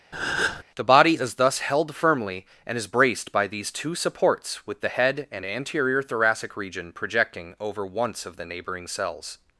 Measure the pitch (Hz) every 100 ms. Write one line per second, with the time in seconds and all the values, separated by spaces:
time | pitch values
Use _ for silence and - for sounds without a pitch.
0 | _ - - - - - - - 117 135
1 | 160 160 127 - 131 - - 143 160 143
2 | 165 143 101 92 - - - 120 101 120
3 | 131 101 - 104 101 104 101 - 151 170
4 | 180 - 180 117 - - - 104 107 -
5 | 127 139 139 101 95 110 139 160 131 131
6 | 135 117 110 113 113 - 95 90 85 -
7 | 104 113 110 - 85 - 107 101 95 98
8 | 120 95 92 85 87 87 90 92 87 -
9 | 92 76 - - _